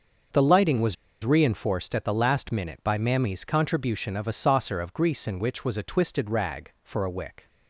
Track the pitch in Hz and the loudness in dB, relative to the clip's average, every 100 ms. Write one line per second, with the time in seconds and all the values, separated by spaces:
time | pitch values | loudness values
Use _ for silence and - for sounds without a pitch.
0 | _ _ _ 143 139 180 185 123 113 - | _ _ _ 2 6 6 6 2 0 -2
1 | _ _ 110 160 143 104 110 92 - 117 | _ _ 2 4 4 2 -2 -2 -2 -4
2 | - 107 120 117 - 113 85 - 107 104 | -2 0 2 0 -2 -4 -4 -4 -2 0
3 | 117 131 117 92 - 156 - 165 127 107 | 0 0 0 -4 -2 -2 0 -2 -2 -4
4 | - 98 107 107 147 135 - 92 85 - | -4 -4 -4 0 2 2 0 -4 -4 -2
5 | 170 147 - 95 113 - - 98 - - | -2 0 -4 -2 -4 -2 -4 -4 -2 -2
6 | 175 - 104 110 90 69 73 _ - 110 | 0 -2 -2 -2 -2 -6 -14 _ -8 -4
7 | 95 90 76 - _ _ | -4 -4 -8 -12 _ _